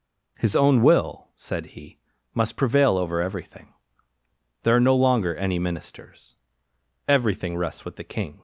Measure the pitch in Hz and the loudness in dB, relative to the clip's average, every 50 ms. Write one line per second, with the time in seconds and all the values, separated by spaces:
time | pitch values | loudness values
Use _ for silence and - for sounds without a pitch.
0 | _ _ _ _ _ _ _ _ - 104 - 151 139 143 139 120 110 143 170 - | _ _ _ _ _ _ _ _ -2 0 2 4 4 4 4 6 6 4 4 4
1 | 82 76 - - - _ _ - - - 101 85 80 80 - - 73 - - _ | 0 -4 -10 -14 -20 _ _ -18 -8 -6 -6 -6 -6 -10 -16 -16 -16 -16 -20 _
2 | _ _ _ _ _ _ _ 117 113 - - - 139 120 120 143 143 123 98 92 | _ _ _ _ _ _ _ -2 -2 -2 0 -2 -2 0 2 2 4 4 2 0
3 | 92 82 85 85 87 95 107 90 80 - - - - _ _ _ _ _ _ _ | -2 -2 -2 -2 -2 -2 -4 -8 -10 -12 -20 -20 -20 _ _ _ _ _ _ _
4 | _ _ _ _ _ _ _ _ _ _ _ _ _ 117 117 120 123 131 135 131 | _ _ _ _ _ _ _ _ _ _ _ _ _ 0 2 4 4 2 4 4
5 | 127 127 127 113 92 87 80 76 95 95 90 87 90 87 85 80 - - - - | 2 2 2 2 0 -2 -2 -2 -2 -2 0 0 0 -2 -4 -4 -8 -12 -16 -18
6 | - - - - - - _ _ _ _ _ _ _ _ _ _ _ _ _ _ | -20 -20 -20 -20 -20 -20 _ _ _ _ _ _ _ _ _ _ _ _ _ _
7 | _ - 143 131 120 113 92 - - 87 87 87 87 80 - - - 90 - - | _ 0 0 2 2 0 -2 0 -4 -6 -4 -4 -4 -4 -6 -8 -12 -12 -10 -12
8 | 85 _ - 113 98 73 71 67 | -14 _ -6 -6 -6 -6 -8 -16